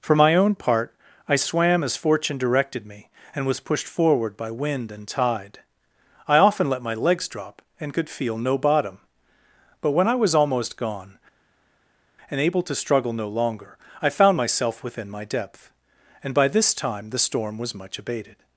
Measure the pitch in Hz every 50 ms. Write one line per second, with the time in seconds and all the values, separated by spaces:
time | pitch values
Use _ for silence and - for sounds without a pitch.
0 | - - 156 151 151 156 165 180 196 214 202 - - 143 120 113 117 - _ _
1 | _ - _ _ _ - 143 135 - - - 170 170 175 180 175 151 127 - -
2 | - 156 156 151 151 - 147 135 127 123 123 131 135 - - 120 104 104 101 101
3 | - _ _ - - - - 147 135 135 131 - _ - 156 139 - - - -
4 | 165 160 151 123 113 107 101 - 113 110 113 120 143 147 143 131 120 104 107 107
5 | 104 - - - 127 123 117 104 98 101 - - _ _ _ _ _ _ _ _
6 | _ _ _ _ - - 147 151 180 208 190 - 170 139 131 131 123 113 113 110
7 | 123 165 180 - - - - 107 95 98 - - _ _ _ _ 160 147 139 165
8 | 156 - - - 139 117 110 110 120 131 135 131 131 147 151 156 117 98 92 -
9 | _ _ _ _ _ _ _ _ _ _ _ _ _ _ _ _ - 151 139 165
10 | 185 214 247 254 233 175 160 151 147 147 135 123 113 - - - 127 110 107 98
11 | 95 98 95 _ _ _ _ _ _ _ _ _ _ _ _ _ _ _ _ _
12 | _ _ _ _ - _ 147 135 147 170 175 185 180 - 143 - - - 143 135
13 | 120 120 117 113 107 104 104 117 117 117 110 101 - - - _ - - - -
14 | - 147 - - 196 196 185 147 123 110 - - 131 117 113 - - 123 - -
15 | 104 101 101 104 107 107 - 120 101 - - - - _ _ _ _ _ _ _
16 | _ _ _ - - 139 127 143 139 139 156 214 214 - - - - 127 107 101
17 | 107 110 117 127 - - - 123 110 107 107 110 120 120 - 98 95 92 - -
18 | 107 - 120 113 104 - - _ _ _ _